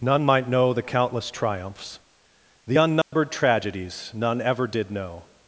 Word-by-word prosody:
None 140 +3 +3
might 135 -2 +4
know 125 0 +4
the 120 - -2
countless 125 -2 -1
triumphs, 95 0 -6 0.7
the 155 - +3
unnumbered 160 -1 +3
tragedies 100 - -1
none 115 +2 -1
ever 125 0 0
did 105 -2 -4
know. 90 -4 -9
120 Hz, 145 wpm, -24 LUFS, 100-130 Hz, 0.7 s, might